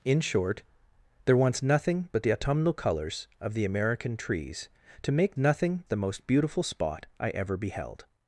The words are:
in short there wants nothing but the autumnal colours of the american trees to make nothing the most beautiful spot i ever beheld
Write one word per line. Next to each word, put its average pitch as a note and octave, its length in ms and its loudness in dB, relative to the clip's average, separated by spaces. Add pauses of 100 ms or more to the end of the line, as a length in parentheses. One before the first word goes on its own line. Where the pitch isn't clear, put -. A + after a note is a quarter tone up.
in C3+ 160 2
short F#2+ 440 0 (600)
there B2+ 120 6
wants B2+ 240 2
nothing E3+ 500 2
but A2 120 0
the A2 100 4
autumnal D#3 400 2
colours D#2+ 540 -2 (120)
of G2+ 140 -6
the A2 120 0
american A2 520 -2
trees D#2 500 -6 (360)
to - 80 0
make E3 240 2
nothing E3+ 480 0
the G#2 140 -4
most G2 280 -4
beautiful D3+ 380 2
spot - 420 -6 (140)
i A2+ 100 -2
ever F#2+ 280 -4
beheld E2+ 480 -8 (220)